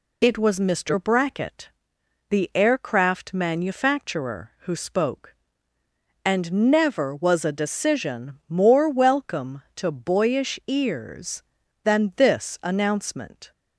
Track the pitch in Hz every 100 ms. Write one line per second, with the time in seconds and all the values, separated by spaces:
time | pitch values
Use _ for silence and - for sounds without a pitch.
0 | _ _ 247 220 214 190 190 170 - 196
1 | 220 240 262 - 113 - - _ _ _
2 | _ _ _ 202 185 - 214 254 - 208
3 | 180 185 - 185 170 165 185 185 269 285
4 | - 165 127 101 - _ - 170 - 190
5 | 147 - - _ _ _ _ _ _ _
6 | _ _ 190 190 170 190 240 311 311 196
7 | 135 143 175 175 160 147 151 - 302 285
8 | 156 117 127 135 _ 170 202 269 311 254
9 | 254 277 - 156 127 135 _ - 180 135
10 | 120 185 226 262 269 - - 277 262 139
11 | 110 - 175 - _ _ _ _ 214 214
12 | 208 - 262 123 - - 180 190 208 208
13 | - 139 104 - - _ _